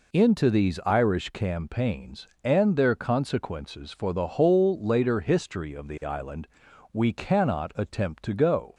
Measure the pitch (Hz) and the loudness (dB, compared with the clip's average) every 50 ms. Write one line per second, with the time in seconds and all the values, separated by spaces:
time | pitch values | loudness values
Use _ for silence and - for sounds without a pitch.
0 | _ _ - 165 220 240 208 - 147 123 107 107 101 92 82 - - 92 101 117 | _ _ 2 4 6 6 4 4 4 4 4 4 4 4 0 0 0 2 4 4
1 | 123 107 92 90 - - - - 107 92 87 85 82 76 - 120 127 123 85 67 | 4 4 2 0 -2 -6 -6 -4 -4 -2 -2 -4 -6 -6 -4 -2 -2 -2 -4 -6
2 | 64 64 65 - - _ _ _ - 120 143 180 208 214 180 139 135 127 113 - | -10 -16 -16 -18 -18 _ _ _ -2 2 2 4 4 2 2 4 2 2 2 0
3 | - - 120 131 143 - - - - - 85 76 71 - - - 71 71 - _ | 0 0 0 0 0 0 -2 -4 -4 -6 -8 -10 -10 -12 -14 -16 -14 -16 -10 _
4 | 104 95 87 92 87 82 - - 156 170 185 185 190 196 185 - 104 104 117 123 | -4 -2 -2 -2 -2 -2 0 2 4 4 4 4 4 2 0 -2 -2 0 2 2
5 | 123 123 120 107 85 - 165 180 - - - 92 80 76 71 69 73 71 78 73 | 2 2 0 -2 0 0 0 0 -2 -6 -10 -8 -8 -8 -10 -12 -10 -10 -10 -8
6 | 76 73 73 71 67 69 71 80 76 _ _ _ - - - - - _ - 107 | -6 -6 -6 -6 -8 -8 -10 -12 -12 _ _ _ -20 -20 -20 -20 -20 _ -2 0
7 | 113 117 104 - - - 185 202 190 135 90 76 80 82 - - 104 - - - | 0 0 0 -4 -2 0 2 2 2 0 0 -2 -4 -6 -4 -6 -6 -6 -4 -4
8 | 104 87 78 _ - 110 101 101 147 170 165 107 - - - | -4 -4 -4 _ -6 -6 0 0 2 2 2 0 -4 -8 -20